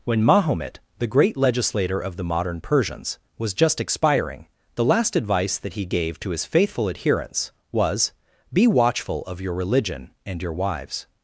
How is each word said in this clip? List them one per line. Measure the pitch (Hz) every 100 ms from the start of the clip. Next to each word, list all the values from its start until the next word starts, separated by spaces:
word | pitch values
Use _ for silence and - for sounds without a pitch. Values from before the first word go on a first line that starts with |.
When | - 113
Mahomet, | 113 190 165 92 71 - _ _
the |
great | 117 127 196 135
legislator | 131 120 113 110 90 95
of | 95 90
the |
modern | 87 82 90 85
Persians, | - 147 101 57 - - _ -
was | 113
just | 95 160 -
expiring, | 110 - 156 143 76 65 - _ _ -
the |
last | 120 196 226
advice | 165 104 95 98 -
that | 98
he | 104
gave | 90 90 82 82
to | 104
his | 82 -
faithful | 165 202 - 101
adherents, | 82 151 98 60 - - _ _
was, | 113 87 104 - _ _ _ _
"Be | 147 240
watchful | 139 120 - - 78 90
of | 92
your | 95
religion, | 90 92 127 101 69 65 _
and | - 87
your | 85
wives." | 82 98 78 67 - - _